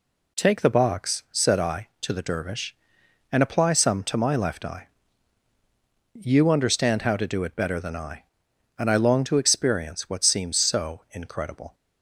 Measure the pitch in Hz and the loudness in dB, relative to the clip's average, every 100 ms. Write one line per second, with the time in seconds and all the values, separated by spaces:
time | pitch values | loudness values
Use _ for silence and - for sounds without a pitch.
0 | _ _ _ - 196 208 135 120 123 90 | _ _ _ 0 2 4 4 4 2 0
1 | - - _ - - 95 85 82 - _ | -4 -8 _ 0 2 2 0 -4 -10 _
2 | - 92 90 85 85 113 - _ _ _ | -6 -6 -4 -6 -6 -10 -10 _ _ _
3 | _ _ _ 131 135 - 165 156 131 98 | _ _ _ 0 2 2 2 2 2 0
4 | 98 117 120 143 90 - 82 87 - _ | -4 -2 0 0 -2 -4 -12 -12 -18 _
5 | _ _ _ _ _ _ _ _ _ _ | _ _ _ _ _ _ _ _ _ _
6 | _ - 123 135 160 156 123 - 123 110 | _ -10 2 4 6 4 2 2 2 2
7 | 120 101 104 98 87 - 92 90 87 82 | 0 -2 -2 -2 -4 -2 -2 -2 -6 -8
8 | 78 - _ _ _ _ _ - 113 107 | -10 -12 _ _ _ _ _ -6 0 4
9 | 117 127 131 143 - - 135 101 78 85 | 4 4 2 0 2 0 0 0 -4 -12
10 | - 92 - 101 87 - - 104 80 82 | -10 -2 0 0 -2 -2 0 -2 -4 -10
11 | _ 95 85 - 78 82 - _ _ _ | _ -14 -10 -8 -8 -10 -18 _ _ _